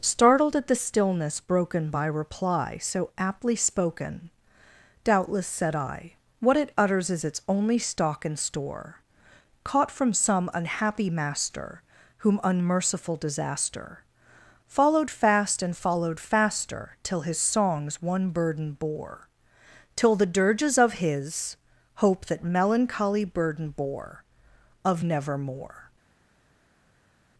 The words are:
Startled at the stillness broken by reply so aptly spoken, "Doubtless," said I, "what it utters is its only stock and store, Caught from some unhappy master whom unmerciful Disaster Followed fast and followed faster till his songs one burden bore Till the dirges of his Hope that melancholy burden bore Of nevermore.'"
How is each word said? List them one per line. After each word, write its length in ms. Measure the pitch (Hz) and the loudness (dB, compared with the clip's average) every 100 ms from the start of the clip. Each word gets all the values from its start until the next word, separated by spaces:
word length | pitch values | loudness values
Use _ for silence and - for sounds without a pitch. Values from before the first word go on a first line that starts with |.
Startled 520 | - - 233 269 302 | -2 6 6 8 4
at 100 | 294 | 2
the 100 | - | 0
stillness 640 | 247 - 220 196 180 151 - | 0 0 0 2 0 -2 -6
broken 520 | - 180 170 175 156 | 0 0 2 -2 -2
by 160 | 147 156 | -2 -2
reply 720 | 151 151 - 185 170 131 - | -2 -6 -4 -2 0 -2 -6
so 300 | - 190 170 - | -4 -4 -4 -4
aptly 360 | 190 - 240 | -4 -2 -2
spoken, 760 | 233 - - 175 - - - 170 _ _ _ - - _ _ | 0 0 2 0 -2 -10 -10 -14 _ _ _ -20 -20 _ _
"Doubtless," 420 | - 196 180 202 | 2 2 2 -4
said 300 | - - 165 | -4 -2 -2
I, 400 | 151 131 - 170 _ _ _ | -2 -4 -8 -14 _ _ _
"what 180 | 233 302 | 4 4
it 160 | 285 | 2
utters 360 | - 202 190 180 | 2 2 2 0
is 120 | 175 | -2
its 180 | 156 - - | -4 -6 -2
only 300 | 196 214 233 | 0 2 0
stock 480 | - - 160 147 | 0 0 0 0
and 120 | 160 147 | -6 -4
store, 640 | - 156 139 - - - _ _ - - _ _ | -6 -6 -8 -10 -14 -20 _ _ -20 -20 _ _
Caught 280 | - 277 294 | -2 0 0
from 200 | - 254 | 0 0
some 380 | 196 - 190 180 | 2 2 2 0
unhappy 560 | 170 165 - 214 208 196 | -4 -6 -2 -2 0 -2
master 720 | 165 147 139 - 67 - - _ _ - _ | 0 -2 -4 -6 -8 -12 -14 _ _ -20 _
whom 220 | 214 202 | 2 2
unmerciful 720 | 190 180 175 180 - 190 - | 2 2 2 0 0 -4 -6
Disaster 880 | 160 156 143 143 143 - - - - _ _ _ - - _ | -6 -4 -4 -4 -4 -6 -6 -14 -18 _ _ _ -20 -20 _
Followed 460 | _ - 294 311 294 | _ 2 4 4 0
fast 500 | - 220 208 202 - | 2 4 4 0 -2
and 160 | 180 170 | -4 -2
followed 420 | 185 175 165 160 | -2 0 -2 -6
faster 760 | - 214 214 - - - 110 - | 0 2 2 0 -8 -10 -12 -14
till 180 | - 180 | -6 -4
his 180 | 170 156 | -2 -2
songs 640 | - 220 196 151 147 - | 0 2 0 0 -6 -6
one 300 | 170 185 185 | -4 -2 -2
burden 400 | 165 165 156 156 | 0 -2 -2 -6
bore 560 | 143 156 151 - - - _ _ _ - - _ | -6 -6 -6 -10 -16 -20 _ _ _ -20 -20 _
Till 200 | - 233 | 2 4
the 100 | 202 | 4
dirges 540 | 196 185 190 214 302 254 | 2 4 4 4 2 4
of 140 | 240 | 4
his 640 | 180 170 143 139 - - - _ _ _ | 4 -2 -2 -6 -8 -10 -12 _ _ _
Hope 300 | - 202 185 | 2 2 2
that 180 | - 170 | -2 -4
melancholy 800 | 170 180 196 226 247 - 202 208 | 0 2 2 2 0 0 0 0
burden 460 | 196 175 165 151 156 | -2 -2 -2 -2 -8
bore 540 | 143 139 135 - - _ _ _ _ _ _ | -6 -6 -6 -12 -18 _ _ _ _ _ _
Of 220 | 190 170 | -2 0
nevermore.'" 880 | 170 151 143 139 139 131 - - - _ _ _ _ _ _ _ _ _ _ _ _ _ _ | 0 -2 -2 -6 -6 -10 -14 -16 -20 _ _ _ _ _ _ _ _ _ _ _ _ _ _